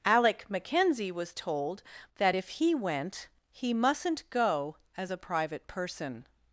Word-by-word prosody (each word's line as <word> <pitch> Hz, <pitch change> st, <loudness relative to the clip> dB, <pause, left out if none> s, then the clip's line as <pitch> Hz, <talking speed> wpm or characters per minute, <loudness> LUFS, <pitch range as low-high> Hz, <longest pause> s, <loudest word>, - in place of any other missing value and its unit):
Alec 225 Hz, +1 st, +6 dB
MacKenzie 250 Hz, -, +2 dB
was 175 Hz, 0 st, -6 dB
told 155 Hz, +4 st, -3 dB, 0.3 s
that 190 Hz, -2 st, +5 dB
if 185 Hz, 0 st, -2 dB
he 330 Hz, +2 st, +3 dB
went 180 Hz, -, -3 dB, 0.2 s
he 250 Hz, -2 st, -2 dB
mustn't 285 Hz, +7 st, +2 dB
go 160 Hz, -, +1 dB, 0.2 s
as 190 Hz, +1 st, -5 dB
a 185 Hz, -, -2 dB
private 160 Hz, -4 st, -3 dB
person. 155 Hz, -, -6 dB
190 Hz, 140 wpm, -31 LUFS, 165-240 Hz, 0.3 s, Alec